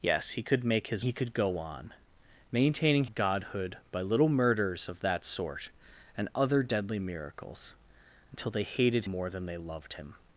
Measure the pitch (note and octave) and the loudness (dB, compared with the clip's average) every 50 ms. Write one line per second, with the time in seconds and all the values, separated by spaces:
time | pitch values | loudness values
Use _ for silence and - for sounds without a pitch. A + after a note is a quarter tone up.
0 | - F2 D#2+ D#2 - - - - A2+ - C#3 B2+ B2 A#2 A2+ A2 - - A#2 G2 | 2 2 2 2 2 -2 -2 -4 0 0 0 2 4 2 2 2 2 0 -4 0
1 | A#2+ B2+ A#2+ - B2+ A#2+ - - G#2 G2 F2+ E2+ D#2+ D#2+ D2 C2 C2+ G2+ - - | 0 -2 0 0 -4 -2 0 0 0 0 0 -2 -4 -6 -8 -10 -12 -14 -16 -20
2 | - _ - - - - - - - _ - A#2+ C3+ D3+ D3 - D#3+ D#3 D3 C#3+ | -20 _ -20 -20 -20 -20 -20 -20 -10 _ 2 4 4 4 4 4 4 4 4 4
3 | C3+ A2+ A2 - G#2 F#2+ F#2+ G2 F#2 - - G2+ F#2 F#2 F#2 - - - - F2+ | 2 0 0 0 0 2 0 0 -2 -4 -4 -4 -4 -4 -6 -12 -14 -6 -4 -4
4 | F#2 F#2+ A2 B2 D#3 D#3+ D3 C3 B2 B2 A#2 G#2+ G#2 F#2+ F2+ E2+ - - F2+ - | 0 2 4 4 4 4 4 4 4 4 4 4 2 0 0 -2 -4 -6 -6 -2
5 | - F#2+ F2+ F2 - - - - F2+ D#2 C#2 - - - - - - - - - | 0 0 0 0 -2 -4 -2 -2 -4 -4 -6 -8 -12 -14 -16 -20 -20 -20 -20 -20
6 | - - - - G#2 - _ - C#3 C3 C#3+ C#3 C3 B2 A#2 G#2+ G#2 G2+ A2 G2+ | -20 -12 -6 -6 -6 -4 _ 0 0 4 4 2 2 2 0 0 0 -2 -4 -4
7 | F#2+ F#2 F2 D#2+ D2+ D2 - - - - - - - - - - - - - - | -4 -4 -4 -6 -8 -10 -10 -12 -14 -12 -8 -8 -8 -8 -8 -12 -20 -20 -20 -20
8 | - - - - _ - - - - A#2 G#2+ G#2+ G2+ - - - B2 A#2+ A#2 A#2+ | -20 -20 -20 -20 _ -12 -10 -6 -6 -2 -2 -2 -2 -2 2 4 4 6 6 4
9 | G#2 G2 F#2+ F2+ F2+ F2+ F#2 F#2 F2+ F2 F2 E2+ E2+ E2 D#2+ D#2+ - - - - | 0 0 -4 -2 -4 -4 -4 -6 -6 -6 -6 -8 -8 -8 -8 -8 -8 -10 -10 -10
10 | D#2 C#2+ C2 - - - - | -10 -14 -16 -18 -20 -20 -20